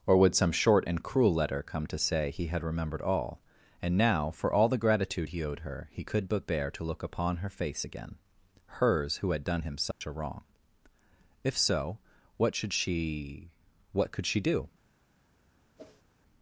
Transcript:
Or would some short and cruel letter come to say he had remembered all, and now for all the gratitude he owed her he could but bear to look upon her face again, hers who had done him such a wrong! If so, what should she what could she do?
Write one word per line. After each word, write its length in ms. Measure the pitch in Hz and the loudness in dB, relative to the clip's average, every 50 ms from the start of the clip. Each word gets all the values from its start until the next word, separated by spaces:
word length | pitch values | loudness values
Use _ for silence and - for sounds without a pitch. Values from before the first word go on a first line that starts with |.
| _ | _
Or 120 | - 95 | 6 8
would 180 | 92 95 92 - | 8 8 6 6
some 160 | - 95 85 | 4 2 2
short 320 | 82 - - 117 107 98 - | 2 2 4 6 6 6 4
and 160 | - 87 85 - | 2 -4 -4 -4
cruel 300 | - - 135 123 101 85 | -2 2 4 4 4 4
letter 280 | 80 78 76 73 71 | 4 0 0 -2 -4
come 240 | - - - 80 76 | -4 -4 -6 -6 -4
to 100 | - - | -4 -4
say 340 | 78 - - 85 78 76 73 | -4 -2 0 0 0 0 -2
he 160 | 78 - 87 | -2 -4 -4
had 160 | 78 85 85 85 | -2 -2 -2 -2
remembered 380 | 82 80 85 80 78 76 76 | -2 -2 -2 -2 -2 -4 -4
all, 400 | - 92 95 82 58 - - - _ _ _ _ _ _ _ - | -2 0 0 0 -2 -4 -8 -12 _ _ _ _ _ _ _ -4
and 160 | - 87 90 | -2 0 2
now 340 | 95 113 117 101 80 76 78 | 4 4 4 4 2 0 -2
for 200 | 78 - - - | -4 -2 -2 2
all 160 | - 101 110 | 4 4 4
the 120 | 117 131 113 | 4 2 2
gratitude 500 | 113 110 107 101 98 - - - 82 76 | 4 4 4 4 2 -2 -2 -4 -4 -4
he 160 | 85 85 78 | -4 -4 -4
owed 160 | 73 73 - | -4 -4 -6
her 300 | 78 71 67 67 76 - | -8 -8 -8 -10 -10 -10
he 120 | - - 82 | -10 -10 -8
could 220 | - - 107 95 | -2 -2 -2 0
but 200 | 92 107 98 - | 0 -2 -2 -2
bear 240 | - 85 76 69 73 | -2 -2 -2 -2 -4
to 140 | - - 82 | -4 -6 -4
look 180 | 80 80 - | -6 -4 -4
upon 360 | - - - - 87 87 90 85 | -6 -8 -4 -2 -2 -2 -2 -2
her 120 | 98 98 | -4 -6
face 340 | - - 90 76 71 - | -4 -4 -4 -4 -4 -6
again, 340 | - - - - 57 - - - _ _ _ _ _ _ _ - _ | -10 -8 -10 -12 -12 -12 -14 -18 _ _ _ _ _ _ _ -20 _
hers 520 | _ - - 127 120 95 78 71 73 - | _ -2 0 2 2 4 2 0 -2 -4
who 140 | - - 92 | -4 -2 -2
had 120 | 82 76 71 | -2 -2 -2
done 200 | - 85 85 | -2 -2 -2
him 160 | 73 76 71 | -2 -4 -6
such 280 | - - - - _ - | -6 -6 -6 -6 _ -10
a 60 | 78 | -10
wrong! 320 | 71 78 78 71 67 67 - _ _ _ _ _ _ _ _ - _ _ _ _ _ _ _ _ _ _ - | -8 -6 -6 -6 -8 -10 -16 _ _ _ _ _ _ _ _ -20 _ _ _ _ _ _ _ _ _ _ -6
If 120 | 135 - | -4 -2
so, 420 | - - - 92 76 71 78 101 - _ _ _ _ _ _ _ | 0 0 2 2 0 -2 -4 -8 -10 _ _ _ _ _ _ _
what 200 | - 110 113 - | 0 0 0 0
should 180 | - - 101 - | -2 -6 -4 -4
she 800 | - - 98 87 82 82 80 76 76 71 69 71 80 85 85 _ _ _ _ _ _ _ _ - | -4 -2 0 0 0 0 -2 -2 -4 -6 -8 -12 -14 -16 -20 _ _ _ _ _ _ _ _ -2
what 180 | 98 95 - | -2 -2 0
could 140 | - - 90 | -2 -6 -6
she 160 | - - 107 | -2 -2 0
do? 280 | 95 156 170 92 69 - _ _ _ _ _ _ _ _ _ _ _ _ _ _ _ _ _ _ _ _ _ - - - - _ _ _ _ _ _ _ _ _ | 0 0 0 0 -2 -6 _ _ _ _ _ _ _ _ _ _ _ _ _ _ _ _ _ _ _ _ _ -20 -20 -20 -20 _ _ _ _ _ _ _ _ _